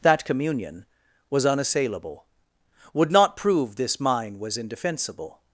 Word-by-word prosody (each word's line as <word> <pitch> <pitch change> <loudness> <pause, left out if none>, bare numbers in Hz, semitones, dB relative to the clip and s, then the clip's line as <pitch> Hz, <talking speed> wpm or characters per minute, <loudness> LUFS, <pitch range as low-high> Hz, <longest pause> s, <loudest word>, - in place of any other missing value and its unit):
That 160 -2 +5
communion 145 +2 -4 0.4
was 140 0 +2
unassailable, 140 -3 -1 0.7
would 160 +2 +2
not 200 0 +7
prove 150 - 0
this 130 0 -1
mine 115 -7 -1
was 110 +2 -4
indefensible. 120 +8 -6
140 Hz, 120 wpm, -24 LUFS, 115-160 Hz, 0.7 s, not